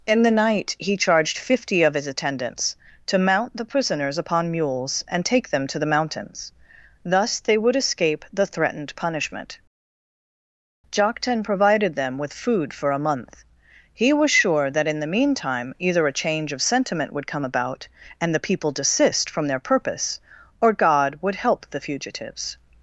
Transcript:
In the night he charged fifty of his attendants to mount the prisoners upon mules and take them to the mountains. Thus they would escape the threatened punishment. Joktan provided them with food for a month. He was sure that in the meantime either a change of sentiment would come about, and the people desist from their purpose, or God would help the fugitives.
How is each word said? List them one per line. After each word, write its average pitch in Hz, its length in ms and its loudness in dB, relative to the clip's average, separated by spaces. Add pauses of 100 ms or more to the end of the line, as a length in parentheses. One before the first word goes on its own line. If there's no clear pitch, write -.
In 226 160 6
the 233 80 6
night 214 480 2
he 196 180 -2
charged 160 400 2
fifty - 460 0
of 151 100 4
his 147 140 -4
attendants 131 680 -6 (300)
to 196 140 2
mount 190 360 2
the 226 140 -8
prisoners 147 480 0
upon 170 320 0
mules 139 580 -2
and 175 160 -2
take 247 280 0
them 139 160 0
to 151 120 -6
the 151 60 0
mountains. 151 680 -2 (520)
Thus 190 360 2
they 220 160 2
would 226 200 2
escape 165 580 0
the 196 140 2
threatened 151 480 -4
punishment. 151 640 -6 (1300)
Joktan 220 520 0
provided 202 520 4
them 131 220 -2
with 143 160 -6
food 185 400 -2
for 143 160 -2
a 139 160 0
month. 143 380 -4 (500)
He 247 180 2
was 294 200 4
sure 147 400 2
that 151 160 0
in 151 140 -2
the 151 120 -4
meantime 147 640 -2
either 175 300 2
a 139 60 0
change 156 380 -2
of 139 120 -6
sentiment 220 500 0
would 143 140 -6
come 143 180 -4
about, 127 460 -4 (320)
and 170 120 0
the 156 140 -2
people 160 240 0
desist - 580 0
from 151 200 -2
their 131 120 -2
purpose, - 600 -2 (400)
or 220 120 6
God 147 480 2
would 196 140 -2
help - 340 0
the 143 120 -6
fugitives. - 760 -10 (260)